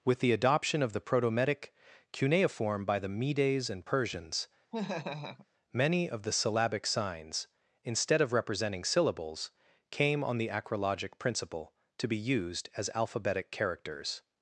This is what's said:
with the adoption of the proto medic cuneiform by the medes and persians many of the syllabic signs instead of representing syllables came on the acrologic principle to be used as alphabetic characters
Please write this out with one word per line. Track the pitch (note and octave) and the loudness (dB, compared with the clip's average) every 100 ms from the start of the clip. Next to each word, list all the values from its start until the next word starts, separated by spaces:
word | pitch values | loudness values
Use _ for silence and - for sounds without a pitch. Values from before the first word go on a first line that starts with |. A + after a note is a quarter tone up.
with | - B2 | 2 4
the | B2 | 4
adoption | A2 B2+ D3+ - D#3 | 6 6 6 2 2
of | B2+ | 0
the | G#2 | -2
proto | - B2+ A#2+ | 2 2 4
medic | A2+ C3+ D3 - _ - - _ | 2 2 0 -6 _ -20 -20 _
cuneiform | - C#3 E3+ F3 - G#2+ G2+ | -2 2 4 2 2 0 0
by | G2 G2+ | 0 0
the | F#2+ | 0
medes | G2+ C3+ C#3+ C#3 C3+ A2+ | -2 0 2 2 2 -2
and | F#2 | -6
persians | - C3+ A2+ F2+ E2 - - _ _ A3+ G3 E3+ D3+ D#3 D3 - - _ _ | -2 0 0 -6 -6 -6 -8 _ _ -6 -4 -6 -6 -8 -10 -14 -20 _ _
many | A#2+ D3 F3 F3 | 0 2 2 0
of | A#2 | -4
the | G#2 | -4
syllabic | - A#2 A2 A2+ G#2 - | -2 0 2 2 0 -2
signs | - G2+ E2 D#2 - - _ _ _ | -2 -2 -6 -8 -10 -10 _ _ _
instead | - A2+ - D#3 | -6 -4 2 2
of | C3+ | 4
representing | A#2 - G2 G#2+ F#2+ F2 | 2 0 -2 -2 -2 0
syllables | F3 D3+ F2 D#2+ D#2+ - _ _ _ _ | 2 2 0 -8 -8 -12 _ _ _ _
came | - C#3+ D3 | 0 2 2
on | C#3 A#2+ | 0 0
the | A2+ | -2
acrologic | G2+ - G#2+ G2 F#2+ G2 - | -4 -4 -2 0 0 -4 -4
principle | B2+ A2 F2 E2 D#2 _ _ - | -4 -2 -6 -8 -10 _ _ -6
to | A#2+ | -2
be | A2 | -2
used | A2 C3 F2 F2 - - | 0 -2 -2 -6 -8 -6
as | G2 | -4
alphabetic | A2 A2+ A2+ G2+ F#2+ - | -2 -2 0 0 -2 -4
characters | - G2+ E2+ - D2 - - _ _ | -2 -2 -2 -6 -6 -8 -8 _ _